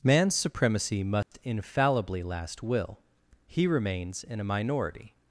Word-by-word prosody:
Man's 160 Hz, +9 st, +7 dB
supremacy 110 Hz, -, +2 dB
must 100 Hz, +1 st, -1 dB
infallibly 115 Hz, -4 st, +1 dB
last 85 Hz, +1 st, -7 dB
will 105 Hz, -4 st, -2 dB, 0.5 s
he 175 Hz, +2 st, +2 dB
remains 95 Hz, -, -1 dB
in 115 Hz, -2 st, -8 dB
a 100 Hz, -, -4 dB
minority. 110 Hz, +1 st, -2 dB
105 Hz, 125 wpm, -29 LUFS, 95-135 Hz, 0.5 s, Man's